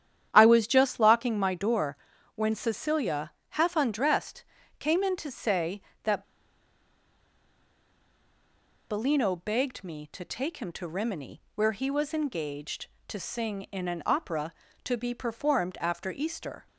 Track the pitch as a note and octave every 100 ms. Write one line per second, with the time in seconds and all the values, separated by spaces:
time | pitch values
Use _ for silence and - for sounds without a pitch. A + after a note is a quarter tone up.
0 | _ _ _ - A3+ A#3 A3 C4 C4 -
1 | G#3+ A#3 A#3+ G#3+ F#3+ F3+ G#3 A3+ D3 -
2 | _ _ _ - G#3+ A3 A#3 G#3 - D#4
3 | A3 D3 D#3 _ _ - E4+ D#4+ C4 G#3+
4 | C#4+ G#3+ - - _ _ _ _ D4+ E4+
5 | G4 F4+ D4 - A#3+ F#3 E3 G3 _ _
6 | - G#3 _ _ _ _ _ _ _ _
7 | _ _ _ _ _ _ _ _ _ _
8 | _ _ _ _ _ _ _ _ _ G#3
9 | A#3+ D4 G#3+ F3 - A3+ C#4 - F#3 D3+
10 | D3+ - F3 - D4 - F3 - E3+ F3
11 | A#3 F#3+ B2+ G#2 _ - G#3+ G3+ C4+ C#4+
12 | D4 D#4 D4 E3+ D3+ C#3+ D3+ - - _
13 | - G3 - - A3+ G3 G3 F#3+ F3+ F3
14 | - D4 - D#3+ D#3 _ _ _ - A#3+
15 | A#3+ A#3+ A#3+ - - C4 F3+ - E3+ E3+
16 | A3+ - D#4 - D3 - -